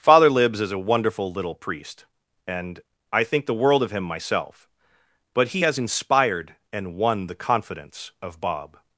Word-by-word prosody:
Father 155 -1 +10
Libs 120 -4 +3
is 105 -2 -2
a 100 - -4
wonderful 110 -2 0
little - - -6
priest, - - -10 0.4
and 90 -1 -7 0.3
I 110 - +5
think 145 +5 -1
the - - -1
world 135 +3 +4
of 115 - -4
him 100 -2 -4
myself, 80 -2 -5 0.7
but 125 -1 +3
he 185 -3 +1
has 155 -5 +2
inspired 115 -5 +1 0.2
and 95 -4 -8
won 105 -3 0
the 90 - -11
confidence - - -4
of 85 -3 -12
Bob. - - -5
110 Hz, 165 wpm, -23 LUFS, 95-125 Hz, 0.7 s, Father